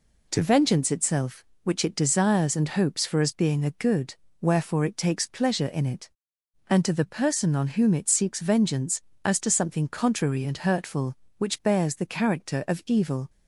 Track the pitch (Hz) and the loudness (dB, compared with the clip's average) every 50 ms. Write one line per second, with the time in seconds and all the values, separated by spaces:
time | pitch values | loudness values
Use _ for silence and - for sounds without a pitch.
0 | _ _ _ _ _ _ - - 170 165 233 277 302 - 202 147 135 - 147 - | _ _ _ _ _ _ -2 -2 2 4 4 4 6 4 2 2 2 0 -2 -2
1 | - - 165 139 131 127 - - _ _ - _ _ 185 175 - - 160 - - | -2 -2 0 -2 -2 -4 -6 -14 _ _ -20 _ _ -4 -2 -2 -2 -4 0 0
2 | 156 143 - 185 190 208 214 190 160 143 - 160 156 151 - - 196 147 - - | 0 2 2 2 2 4 4 2 2 0 0 0 -2 0 0 0 0 0 0 -4
3 | - - - 156 151 151 - - 175 156 151 147 143 147 - _ - 240 220 156 | -6 -2 0 0 0 0 0 0 0 0 2 0 -2 -4 -4 _ -2 0 0 0
4 | 131 - - _ - - _ _ - 165 170 170 156 - 170 156 151 156 - - | -2 -6 -12 _ -20 -20 _ _ 0 2 2 2 0 0 -2 -2 -2 -2 -4 -2
5 | - 175 165 - - - - - 254 262 226 - 147 131 - 160 139 131 123 - | -2 -2 -2 -2 -6 -8 -4 -2 -2 -2 0 -2 -4 -2 -2 -2 -2 -2 -4 -6
6 | - - _ _ _ _ _ _ _ _ _ _ _ - 190 190 170 - 165 165 | -12 -20 _ _ _ _ _ _ _ _ _ _ _ 2 2 2 2 2 0 0
7 | 156 - - - 254 302 294 - - 165 147 139 139 139 135 190 233 220 180 143 | -2 -2 -2 -2 -2 0 0 0 0 0 0 0 0 -2 0 2 2 4 2 2
8 | - - - - 196 185 - - 170 180 214 226 214 175 143 131 131 156 - - | 0 -2 0 0 0 -2 -4 -4 -2 0 2 2 2 2 0 -2 -2 -4 -6 -8
9 | _ - - _ _ 190 196 - - 220 - - 180 165 - 156 151 147 - - | _ -18 -20 _ _ 0 0 0 0 -2 0 0 0 -2 0 -2 -2 -2 -2 0
10 | 240 247 220 - 170 143 135 135 131 139 135 - - 185 190 175 - - - 147 | 0 0 2 2 0 0 0 -2 -2 -4 -6 -2 0 0 0 0 -2 -4 -4 -2
11 | 135 131 135 - - - _ _ 208 208 - - _ 214 202 196 170 151 - - | -2 -2 -6 -10 -18 -20 _ _ -4 -4 -4 -2 _ 2 2 2 2 0 -2 -4
12 | 180 - - - 226 233 180 170 _ - 143 135 - - 175 175 - - 240 220 | -6 -8 -2 0 0 0 0 -2 _ -4 -4 -4 -2 -2 -4 -4 -2 0 0 2
13 | 190 147 135 131 131 - _ _ _ | 2 0 -2 -4 -6 -8 _ _ _